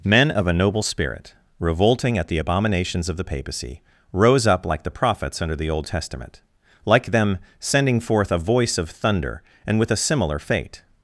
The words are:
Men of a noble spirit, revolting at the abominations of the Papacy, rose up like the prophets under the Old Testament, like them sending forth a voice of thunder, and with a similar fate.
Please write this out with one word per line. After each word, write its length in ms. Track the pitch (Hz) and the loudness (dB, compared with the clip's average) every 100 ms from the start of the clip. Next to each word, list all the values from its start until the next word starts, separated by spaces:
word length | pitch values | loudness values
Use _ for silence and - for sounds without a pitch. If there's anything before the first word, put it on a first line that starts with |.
Men 280 | 98 110 254 | 4 4 4
of 160 | 104 90 | 2 0
a 60 | |
noble 280 | 85 98 107 | 2 2 0
spirit, 540 | - - 73 53 - _ _ _ | -4 -4 -6 -6 -16 _ _ _
revolting 580 | 82 82 104 131 127 110 | -2 4 4 4 0 -2
at 100 | 80 | -2
the 120 | 80 | -4
abominations 720 | 78 90 107 90 92 92 85 | 0 0 0 0 -2 -4 -4
of 80 | 82 | -6
the 60 | |
Papacy, 580 | - 71 67 - 62 - _ _ _ | -6 -8 -8 -10 -12 -14 _ _ _
rose 340 | 87 113 135 110 | 2 4 6 4
up 180 | 90 85 | 2 0
like 180 | 78 | -4
the 60 | 87 | -4
prophets 520 | - 127 104 71 - | -2 -2 0 -6 -6
under 140 | 82 78 | -6 -4
the 140 | 80 | -2
Old 160 | 78 73 | -4 -4
Testament, 540 | 80 - 62 62 - _ _ _ _ - | -8 -6 -12 -14 -20 _ _ _ _ 2
like 220 | 120 - | 2 4
them 300 | 117 104 92 - _ | 2 2 0 -8 _
sending 400 | - 139 139 120 | -2 2 2 0
forth 320 | 117 110 95 | 2 0 2
a 60 | 87 | 0
voice 400 | 82 123 117 - | 2 2 2 -2
of 120 | 82 | -6
thunder, 520 | - 110 98 69 57 _ _ - | -4 -2 0 -4 -10 _ _ -2
and 120 | 107 | 0
with 140 | 110 | 0
a 60 | 110 | 0
similar 420 | - 151 82 73 | 0 0 0 -4
fate. 440 | - 101 - - _ _ | -2 -4 -4 -18 _ _